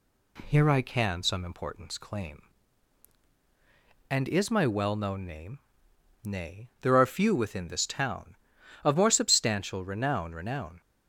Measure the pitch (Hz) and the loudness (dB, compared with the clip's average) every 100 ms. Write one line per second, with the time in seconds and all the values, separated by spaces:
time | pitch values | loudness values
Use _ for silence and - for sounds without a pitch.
0 | _ _ _ - - 147 151 135 - 127 | _ _ _ -18 0 4 4 4 2 0
1 | 107 87 - 92 87 - 78 - 82 - | 0 0 -2 -2 -6 -6 -8 -8 -12 -12
2 | - 104 82 73 _ _ _ _ _ _ | -8 -8 -8 -12 _ _ _ _ _ _
3 | _ _ _ _ _ _ _ _ _ _ | _ _ _ _ _ _ _ _ _ _
4 | _ 135 131 165 - 220 139 101 101 107 | _ -2 0 0 2 2 2 2 0 0
5 | 101 98 90 78 85 139 _ _ _ _ | -2 -4 -8 -10 -12 -16 _ _ _ _
6 | _ _ 104 98 80 98 123 _ 131 131 | _ _ -6 -6 -6 -12 -18 _ 4 6
7 | 127 - 214 165 107 98 85 - - - | 6 4 2 2 0 -4 -6 -6 -6 -4
8 | 131 95 - - _ _ - - 151 147 | -4 -6 -12 -20 _ _ -20 0 2 6
9 | 214 - 233 - 117 101 - 98 92 101 | 4 4 4 4 4 0 -4 -8 -6 -2
10 | 135 123 82 82 92 139 80 87 _ _ | 0 0 -4 -8 -6 -6 -8 -14 _ _